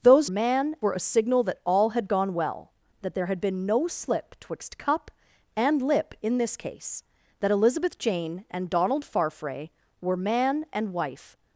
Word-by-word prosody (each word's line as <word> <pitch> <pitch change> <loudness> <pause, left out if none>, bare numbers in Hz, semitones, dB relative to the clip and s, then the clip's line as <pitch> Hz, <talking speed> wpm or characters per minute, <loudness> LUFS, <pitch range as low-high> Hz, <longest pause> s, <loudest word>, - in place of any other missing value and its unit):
Those 265 0 +9
man 255 +10 +1
were 205 -2 +2
a 185 - -3
signal 245 +6 +5
that - - -4
all 195 +5 +5
had 230 -3 -2
gone 195 -1 +1
well; 165 -2 -4 0.3
that 185 - -6
there 185 -1 -1
had 190 -1 -3
been 190 -1 -2
no 235 +11 +2
slip - - -2
'twixt - - -9
cup 295 +3 -1 0.5
and 275 +5 +3
lip 295 +3 +1
in 230 +3 0
this 235 -1 +1
case; - - -6 0.4
that 200 - +1
Elizabeth 245 - +3
Jane 175 -4 -2
and 180 -1 -5
Donald 190 +12 +2
Farfrae 155 - -3 0.3
were 185 +1 -1
man 250 - +1
and 210 -3 -3
wife. 155 -7 -6
210 Hz, 170 wpm, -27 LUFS, 185-255 Hz, 0.5 s, Those